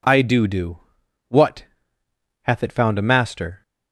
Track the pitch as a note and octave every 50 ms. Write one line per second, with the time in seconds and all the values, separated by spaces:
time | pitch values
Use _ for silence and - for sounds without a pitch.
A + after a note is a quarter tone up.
0 | - B2+ C3+ C3+ C3 A2 B2 A#2+ A2 G2+ G2+ F#2 F2+ E2+ E2+ - _ _ _ _
1 | _ _ _ _ _ _ A#2 C#3+ D3+ - - - - _ _ _ _ _ _ _
2 | _ _ _ _ _ _ _ _ _ - A#2+ - - - - - A#2+ A2 G#2+ G2+
3 | G2+ A2+ B2+ B2+ A#2+ - - - F2 E2+ F#2+ _ _ _ _ _ _ _